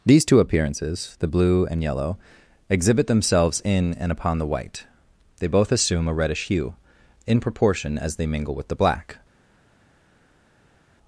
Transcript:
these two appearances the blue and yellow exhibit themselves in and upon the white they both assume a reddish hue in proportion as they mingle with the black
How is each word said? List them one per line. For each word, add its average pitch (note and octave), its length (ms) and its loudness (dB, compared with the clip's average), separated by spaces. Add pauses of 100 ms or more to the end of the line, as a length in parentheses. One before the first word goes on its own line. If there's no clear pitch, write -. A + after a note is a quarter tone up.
these D3 220 6
two C3 140 6
appearances D#2 800 -2
the F2 80 -2
blue F2+ 400 2
and E2 160 -4
yellow C#2+ 340 -4 (520)
exhibit G2 360 2
themselves F#2 580 2
in F#2 360 0
and E2+ 120 -2
upon E2 280 -2
the D#2 80 -4
white C#2 380 -8 (540)
they F2+ 60 -4
both F#2+ 260 2
assume E2+ 360 0
a D#2+ 60 -2
reddish D#2 340 -4
hue D#2+ 280 -2 (520)
in A#2 120 2
proportion F#2+ 600 -2
as D#2+ 160 -6
they E2 100 -4
mingle D2+ 300 -4
with C2+ 140 -10
the - 60 -4
black - 440 -2 (1900)